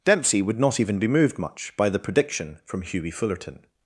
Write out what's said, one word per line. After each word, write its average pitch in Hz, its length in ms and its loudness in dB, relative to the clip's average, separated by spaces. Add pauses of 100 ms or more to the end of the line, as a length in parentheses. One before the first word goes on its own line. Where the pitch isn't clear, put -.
Dempsey 156 380 4
would 110 180 -2
not 135 200 2
even 101 180 0
be 101 100 0
moved 147 300 2
much - 400 -8
by 104 120 4
the 98 100 0
prediction - 640 -2
from - 160 -6
Hughie 85 300 -6
Fullerton. 87 540 -8 (200)